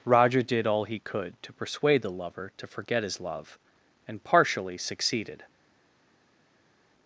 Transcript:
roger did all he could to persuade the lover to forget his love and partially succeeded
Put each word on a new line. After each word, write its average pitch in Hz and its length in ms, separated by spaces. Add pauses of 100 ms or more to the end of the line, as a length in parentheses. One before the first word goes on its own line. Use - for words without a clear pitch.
roger 123 360
did 117 240
all 107 180
he 107 200
could 92 380
to - 100
persuade 143 500
the 101 80
lover 90 480
to - 80
forget 110 380
his 92 160
love 78 380 (500)
and 110 160
partially 98 540
succeeded - 640 (1600)